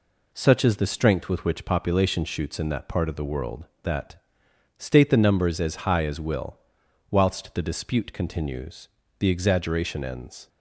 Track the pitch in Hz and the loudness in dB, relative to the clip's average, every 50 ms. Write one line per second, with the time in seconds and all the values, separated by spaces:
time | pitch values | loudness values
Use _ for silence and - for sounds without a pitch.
0 | _ _ _ _ _ _ _ - - 143 127 - - 123 104 - 101 - - - | _ _ _ _ _ _ _ 0 4 4 4 6 6 2 4 2 -2 -2 0 4
1 | - 113 98 87 - - 92 - - 87 80 - - - 92 85 - 87 85 92 | 4 4 4 4 0 -4 -4 -2 0 -2 -2 -2 -2 -2 -2 0 0 0 2 2
2 | 95 90 - 85 78 - - - 78 71 - - 80 78 73 67 - - - 90 | 2 2 0 -4 -4 -4 -4 -6 -6 -6 -4 -4 -4 -2 -4 -6 -6 -4 -2 -2
3 | 82 78 76 76 73 71 73 71 62 58 55 - 85 _ _ _ _ 90 78 71 | -2 -2 -4 -6 -6 -4 -4 -4 -4 -6 -8 -10 -14 _ _ _ _ -4 -4 -4
4 | - _ - _ _ _ _ _ _ _ _ _ _ _ _ _ - - - 147 | -6 _ -20 _ _ _ _ _ _ _ _ _ _ _ _ _ -6 4 6 6
5 | 143 - 139 117 104 104 101 92 90 87 82 82 85 80 76 - - 101 90 85 | 6 6 4 4 4 4 4 2 0 0 0 0 -2 -4 -4 -4 -2 -2 0 0
6 | 80 76 73 78 78 78 78 64 - - - _ _ _ _ _ _ _ _ _ | 0 -2 -4 -6 -6 -4 -4 -4 -6 -10 -12 _ _ _ _ _ _ _ _ _
7 | _ _ 101 98 95 92 - - - - _ 90 80 82 80 - - - 123 120 | _ _ 2 2 2 2 0 -6 -18 -8 _ -6 -4 -4 -6 -8 -8 -4 -4 -4
8 | - - - - 87 82 - 87 78 71 64 64 78 82 - - - _ _ _ | -4 -4 -6 -6 -6 -4 -2 -4 -4 -4 -6 -8 -10 -12 -14 -18 -20 _ _ _
9 | _ _ _ _ 104 95 90 87 90 101 92 92 87 82 82 82 85 - - 73 | _ _ _ _ 0 0 0 2 2 2 2 2 0 0 -2 -2 -2 -2 -6 -6
10 | 67 65 64 62 60 - - - - _ _ _ | -6 -6 -8 -10 -12 -14 -18 -20 -20 _ _ _